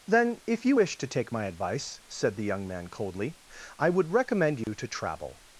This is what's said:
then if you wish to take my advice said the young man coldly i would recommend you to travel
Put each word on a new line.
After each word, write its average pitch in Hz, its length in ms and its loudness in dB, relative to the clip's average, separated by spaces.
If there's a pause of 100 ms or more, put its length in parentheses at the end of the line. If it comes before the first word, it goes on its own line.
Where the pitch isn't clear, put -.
then 233 400 4
if 226 180 0
you 269 120 6
wish 226 260 4
to 131 100 -4
take 123 240 -2
my 110 140 0
advice 95 640 -4
said 110 260 0
the 110 80 -4
young 98 240 -2
man 87 200 -8
coldly 101 500 -6 (420)
i 156 80 4
would 175 240 2
recommend 180 480 2
you 107 140 -4
to 120 140 -8
travel 78 580 -8 (140)